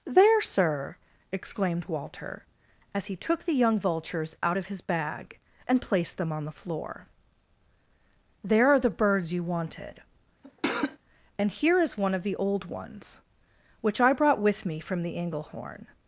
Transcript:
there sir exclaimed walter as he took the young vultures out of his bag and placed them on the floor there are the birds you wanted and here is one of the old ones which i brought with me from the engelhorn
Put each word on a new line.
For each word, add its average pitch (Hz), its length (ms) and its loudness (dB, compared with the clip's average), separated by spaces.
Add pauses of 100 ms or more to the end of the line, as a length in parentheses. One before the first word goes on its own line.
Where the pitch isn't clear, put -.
there 403 340 6
sir 156 560 0 (340)
exclaimed 175 540 -4
walter - 600 -8 (480)
as 196 120 -2
he 190 100 -6
took 330 300 -2
the 330 80 0
young 233 260 4
vultures 165 640 -2
out 175 160 0
of 190 120 -4
his 196 120 -8
bag 165 580 -6 (300)
and 254 140 2
placed - 340 -2
them 165 160 -4
on 156 140 -4
the 156 80 -8
floor - 520 -8 (1400)
there 220 280 4
are 277 100 6
the 233 100 2
birds 190 440 2
you 175 100 -2
wanted 165 580 -6 (1400)
and 202 120 2
here 339 280 4
is 339 200 2
one 190 160 2
of 180 80 -2
the 196 140 -2
old 196 280 0
ones - 560 -12 (640)
which 214 180 0
i 254 140 6
brought 294 260 4
with 208 240 2
me 156 160 -4
from 175 220 -4
the 170 160 -4
engelhorn 156 720 -8 (200)